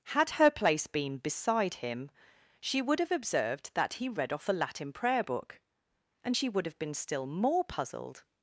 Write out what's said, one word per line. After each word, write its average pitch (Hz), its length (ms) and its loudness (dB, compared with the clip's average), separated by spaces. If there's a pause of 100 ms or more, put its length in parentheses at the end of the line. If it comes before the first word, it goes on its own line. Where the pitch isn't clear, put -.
Had 302 260 2
her 302 180 8
place 165 380 4
been 139 300 -2
beside 190 580 0
him, 123 360 -6 (480)
she - 220 -2
would 285 180 2
have 339 120 0
observed 147 640 0
that 156 220 0
he 262 140 -4
read 151 240 -2
off - 160 -4
a 202 40 2
Latin 143 400 -4
prayer 240 300 0
book, - 380 -6 (640)
and 247 140 0
she 269 140 0
would 190 180 -2
have 156 120 -8
been 151 160 -4
still 135 320 -4
more 254 380 0
puzzled. - 600 -8 (180)